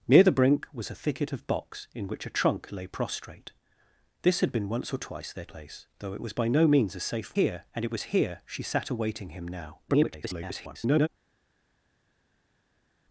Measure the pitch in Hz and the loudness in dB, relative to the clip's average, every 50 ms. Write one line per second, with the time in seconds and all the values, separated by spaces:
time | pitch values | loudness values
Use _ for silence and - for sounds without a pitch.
0 | _ - 123 170 190 190 135 131 127 135 143 143 - _ - 123 107 - 101 - | _ 8 8 10 10 8 6 6 6 6 4 2 0 _ -10 -10 -10 -10 -10 -4
1 | - 151 139 - 156 - 139 - _ - 104 80 - _ - - - _ _ 120 | -4 -4 -2 -2 -4 -4 -4 -10 _ -2 -4 -4 -4 _ -16 -16 -16 _ _ -8
2 | 101 95 107 - - 113 - - - 165 110 90 - - 104 95 90 92 - - | -6 -6 -6 -8 -8 -6 -4 2 2 2 2 0 -6 -8 -8 -8 -8 -8 -4 -6
3 | 123 - - - - - 85 87 _ - _ _ _ _ _ _ _ _ _ _ | -4 -4 -4 -10 -10 -14 -16 -16 _ -20 _ _ _ _ _ _ _ _ _ _
4 | _ _ _ _ - 175 180 - - 135 - 113 101 98 110 120 - - - - | _ _ _ _ 0 0 2 2 -2 0 0 -2 -2 0 -4 -4 -4 -4 -6 -8
5 | - - 82 78 82 - - 92 85 - - 78 76 73 - - - _ _ _ | -6 -8 -10 -10 -10 -10 -10 -10 -12 -10 -12 -14 -14 -14 -16 -18 -18 _ _ _
6 | 98 98 98 - - 113 - - 113 117 123 151 165 156 147 143 113 95 - 90 | -8 -8 -6 -6 -8 -4 -2 0 0 2 4 6 6 6 6 6 4 2 -2 -8
7 | - - - 113 104 - - 202 180 120 90 85 - _ _ 117 113 113 120 104 | -6 -4 -4 -6 -6 -2 0 0 0 2 0 -4 -12 _ _ -4 -4 -2 -4 -6
8 | - - - 196 135 92 90 - _ - - - 120 - - 135 - - 123 110 | -6 0 2 2 2 0 -2 -10 _ -12 -8 -8 -6 -2 -2 -2 -2 -2 -4 -2
9 | 110 110 107 - 98 85 78 92 85 87 90 90 80 76 80 _ _ - 131 139 | -2 -2 -2 -4 -10 -10 -8 -8 -8 -6 -6 -8 -10 -10 -14 _ _ 2 4 4
10 | 156 - - 78 - - 90 85 87 92 - - - - - - - 117 147 156 | 4 2 -2 -8 -8 -6 -6 -6 -6 -6 -8 -8 -10 -12 -10 -4 0 2 4 4
11 | 147 160 _ _ _ _ _ _ _ _ _ _ _ _ _ _ _ _ _ _ | 2 2 _ _ _ _ _ _ _ _ _ _ _ _ _ _ _ _ _ _
12 | _ _ _ _ _ _ _ _ _ _ _ _ _ _ _ _ _ _ _ _ | _ _ _ _ _ _ _ _ _ _ _ _ _ _ _ _ _ _ _ _
13 | _ _ | _ _